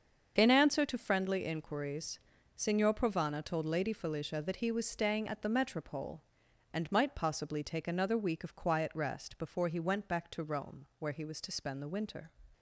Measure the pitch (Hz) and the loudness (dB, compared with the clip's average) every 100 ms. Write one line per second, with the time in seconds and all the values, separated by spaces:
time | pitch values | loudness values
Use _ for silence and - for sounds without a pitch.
0 | _ _ _ - 226 262 294 - 294 240 | _ _ _ 6 8 10 8 4 0 -2
1 | - 190 190 190 - 160 - 147 143 147 | 0 0 2 0 -2 -4 -4 -6 -4 -6
2 | - - - _ _ - - 214 214 214 | -8 -12 -16 _ _ -4 0 4 4 4
3 | 233 190 151 147 - 165 156 165 196 214 | 0 2 0 -2 -2 -2 0 0 0 -2
4 | 165 151 147 156 156 185 233 226 226 - | -2 -4 -2 -4 -4 -2 0 0 -2 0
5 | 214 214 214 208 214 240 262 165 - 139 | 0 0 -2 -4 0 0 0 -4 -6 -8
6 | - 160 _ _ _ _ _ 160 165 196 | -8 -10 _ _ _ _ _ -4 2 2
7 | 285 - 160 151 151 151 147 165 170 175 | 2 0 -2 -2 -4 -4 -2 -4 -2 0
8 | 196 226 202 160 - - 175 160 160 160 | 0 2 0 -2 -6 -4 0 2 0 -2
9 | 139 - - - 156 - 175 170 165 202 | -2 -4 -12 -10 -6 -2 0 0 0 -2
10 | - 170 - - 156 147 - 131 139 _ | -2 -4 -4 -8 -2 -4 -4 -14 -18 _
11 | 151 143 151 156 - - 143 135 143 190 | -6 -4 -6 -8 -6 -6 -6 -6 -4 -2
12 | 214 - 160 - - - | -4 -6 -14 -20 -20 -20